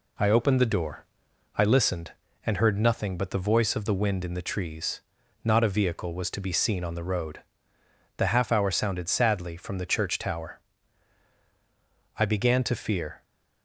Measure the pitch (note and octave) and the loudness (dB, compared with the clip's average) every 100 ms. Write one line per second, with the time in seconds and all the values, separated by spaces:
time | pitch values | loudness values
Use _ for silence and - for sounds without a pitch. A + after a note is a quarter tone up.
0 | _ - G#2 A2+ C#3+ C3 A#2+ G#2 D#2+ - | _ 0 4 4 4 2 2 2 -2 -6
1 | _ _ _ _ _ - G#2 B2+ - F2 | _ _ _ _ _ 0 4 4 2 -4
2 | E2 - _ _ - F#2+ A2 G2+ A2+ - | -8 -16 _ _ -4 2 2 4 2 2
3 | G2 F2+ G2 F#2+ F#2+ A2+ A2+ A#2+ G#2 F#2+ | -4 -4 -2 -2 2 2 2 -2 -2 0
4 | G2+ F#2+ F2 F2 - - E2+ D#2+ - - | 0 0 -2 -4 -4 -4 -4 -6 -8 -8
5 | _ _ _ _ A2+ A2+ A2 F#2+ F#2 E2+ | _ _ _ _ 2 2 2 2 0 0
6 | F2+ E2+ F2+ - F#2+ F2+ - F#2+ F2 E2+ | -6 -4 -4 -4 -4 -2 -2 -2 -2 -4
7 | F2 F2+ D#2+ D2+ _ _ _ _ _ _ | -2 -2 -4 -10 _ _ _ _ _ _
8 | _ - F#2+ A#2+ A#2+ A2 G2+ - G#2 F2+ | _ -2 2 2 2 2 2 0 -2 -2
9 | F2 - A#2 G2+ F2 E2 - G2 F2+ - | -4 2 2 2 -4 -8 -6 -6 -2 -2
10 | G2 - G2 E2+ E2 - _ _ _ _ | -2 -2 -4 -4 -8 -14 _ _ _ _
11 | _ _ _ _ _ _ _ _ _ _ | _ _ _ _ _ _ _ _ _ _
12 | _ - G#2+ G#2 A#2+ B2+ B2+ A#2+ - F#2+ | _ -2 0 4 4 2 0 -2 -2 -2
13 | D2+ - _ _ _ _ | -2 -8 _ _ _ _